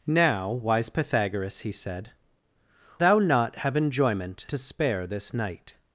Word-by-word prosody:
"Now, 155 Hz, -, +3 dB
wise 115 Hz, -1 st, 0 dB
Pythagoras," 105 Hz, -, -1 dB
he 110 Hz, -, -6 dB
said, 100 Hz, +2 st, -7 dB, 0.9 s
"thou 180 Hz, +5 st, +7 dB
not 135 Hz, -, +2 dB
have 140 Hz, +1 st, -2 dB
enjoyment 125 Hz, -10 st, 0 dB
to 145 Hz, -, -3 dB
spare 135 Hz, -, -1 dB
this 105 Hz, +1 st, -6 dB
night? 105 Hz, -8 st, -6 dB
115 Hz, 130 wpm, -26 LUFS, 100-145 Hz, 0.9 s, thou